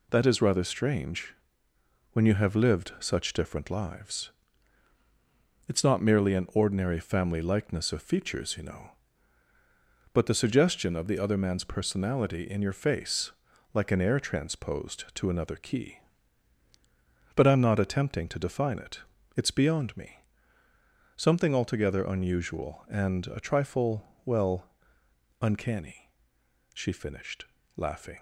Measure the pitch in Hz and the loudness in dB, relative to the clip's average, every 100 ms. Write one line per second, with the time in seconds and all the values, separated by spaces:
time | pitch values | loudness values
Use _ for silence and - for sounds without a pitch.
0 | _ 117 127 110 107 92 87 - 123 120 | _ 4 4 4 4 4 0 -2 -2 -2
1 | 67 85 - - _ _ _ _ _ _ | -4 -8 -12 -20 _ _ _ _ _ _
2 | _ 117 110 101 101 107 120 92 90 - | _ 4 4 6 4 4 4 2 -2 -10
3 | - 90 - - 78 80 - 92 90 - | -2 -2 0 -4 -4 -6 -6 -6 -6 -10
4 | 101 - - _ _ _ _ _ _ _ | -10 -10 -10 _ _ _ _ _ _ _
5 | _ _ _ _ _ _ - - 143 131 | _ _ _ _ _ _ -6 2 2 4
6 | 110 107 101 95 90 107 107 98 90 85 | 6 6 6 2 0 2 2 2 0 -2
7 | - 98 90 82 82 104 - 82 - 78 | 0 0 0 0 0 -2 -2 -6 -4 -6
8 | - 185 - - - - 78 - - _ | -4 -4 -2 -8 -8 -10 -10 -14 -18 _
9 | _ _ _ _ _ _ _ _ _ _ | _ _ _ _ _ _ _ _ _ _
10 | _ 120 113 113 117 123 175 - 95 85 | _ 0 2 2 4 4 4 2 -4 -4
11 | 85 95 101 101 92 90 - - - 98 | -2 -2 0 0 0 -2 -4 -6 -4 -4
12 | 98 135 101 82 90 101 101 98 151 120 | -2 -2 -4 -4 -6 -4 -4 -2 -2 -2
13 | - - - _ _ _ _ 107 98 95 | -4 -6 -6 _ _ _ _ -4 0 2
14 | 92 135 - 82 78 - - 71 - - | 2 0 -2 -6 -6 -10 -6 -6 -6 -12
15 | - - 95 87 78 80 - 127 101 - | -12 -4 -2 -2 -4 -8 -6 -6 -8 -16
16 | _ _ _ _ _ _ _ _ _ _ | _ _ _ _ _ _ _ _ _ _
17 | _ _ _ - 135 135 120 104 98 - | _ _ _ 4 6 8 6 4 2 0
18 | 139 - 85 - 87 - 143 113 - - | -2 -4 -6 -6 -6 -2 -4 -4 -10 -18
19 | - _ _ - - - 139 160 120 - | -18 _ _ -4 -2 2 2 2 -4 -8
20 | - - _ _ _ _ _ _ _ _ | -16 -20 _ _ _ _ _ _ _ _
21 | _ - - 170 165 131 117 113 101 95 | _ 0 2 4 2 2 0 0 2 2
22 | - 95 92 90 85 82 67 78 - 104 | 0 -2 0 -2 -2 -8 -10 -12 -8 -2
23 | 98 92 - - - 143 139 131 120 107 | 0 -2 -4 -10 -2 -2 0 -2 -2 -4
24 | - _ - 117 95 92 - _ _ _ | -10 _ -2 0 0 -2 -6 _ _ _
25 | _ _ _ _ 110 101 - 107 78 - | _ _ _ _ -2 -2 -4 -6 -8 -18
26 | _ _ _ _ _ _ _ - - - | _ _ _ _ _ _ _ -8 -6 -6
27 | 73 67 - - - _ _ - 78 73 | -10 -12 -14 -16 -16 _ _ -6 -6 -6
28 | - 80 | -14 -16